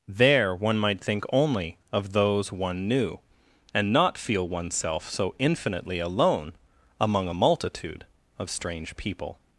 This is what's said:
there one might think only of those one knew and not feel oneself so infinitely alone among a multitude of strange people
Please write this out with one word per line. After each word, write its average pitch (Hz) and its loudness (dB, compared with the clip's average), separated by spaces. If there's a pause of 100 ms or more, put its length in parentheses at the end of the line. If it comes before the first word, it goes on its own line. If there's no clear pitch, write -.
there 110 6
one 107 0
might 104 0
think 104 -2
only 127 2 (140)
of 98 -4
those 101 2
one 92 -4
knew 117 -2 (540)
and 104 2
not 170 2
feel 92 -2
oneself 85 -4
so - -2
infinitely 98 -2
alone 90 0 (460)
among 104 2
a 85 -4
multitude 95 0 (340)
of 95 -6
strange 85 -8
people - -6 (200)